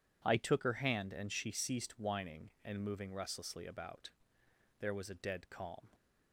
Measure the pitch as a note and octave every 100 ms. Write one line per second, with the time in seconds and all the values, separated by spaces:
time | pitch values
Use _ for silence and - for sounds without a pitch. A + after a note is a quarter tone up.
0 | _ _ - A#2+ - C#3+ C3 A2 C3+ A2+
1 | G2 E2 G#2+ - A2 - - B2 - -
2 | G#2 G2+ F2+ D#2 G2 _ G#2+ G2+ G#2 G2+
3 | G2 F#2+ F#2 - - E2+ F2+ F2 F2 -
4 | - _ _ _ _ _ _ _ G#2+ G2+
5 | F#2+ F2+ G2+ F#2 - - F2+ F2 - -
6 | _ _ _